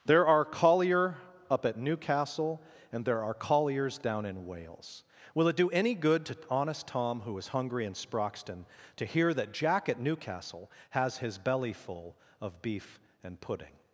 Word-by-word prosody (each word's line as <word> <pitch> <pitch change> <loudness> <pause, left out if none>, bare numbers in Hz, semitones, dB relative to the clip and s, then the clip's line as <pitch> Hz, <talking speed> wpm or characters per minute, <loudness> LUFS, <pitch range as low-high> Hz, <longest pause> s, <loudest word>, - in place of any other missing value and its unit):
There 165 +4 +8
are 155 -1 +7
collier 180 +1 +5 0.3
up 130 - +1
at 110 - 0
Newcastle, 155 +2 -1 0.3
and 115 +1 -6
there 115 -3 +1
are 110 +1 -3
colliers 135 +1 +1
down 110 -3 -3
in 95 -2 -8
Wales. 85 -2 -13 0.3
Will 165 +1 +5
it 170 - +3
do 180 0 +4
any 195 +8 +3
good 160 -4 +3
to - - -8
honest 140 +4 -1
Tom, 120 -2 -2
who 110 -4 -7
is 95 - -9
hungry 125 -3 -2
in 100 - -7
Sproxton, 105 -2 -5 0.3
to - - -4
hear 165 +1 +3
that 105 -7 -3
Jack 160 - +1
at - - -1
Newcastle 145 - -5 0.2
has 130 0 0
his 115 -6 -6
belly 125 +2 -1
full 85 -2 -13 0.2
of 90 -5 -10
beef 105 -4 -7 0.2
and 90 -1 -13
pudding?" - - -9
130 Hz, 170 wpm, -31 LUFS, 105-160 Hz, 0.3 s, There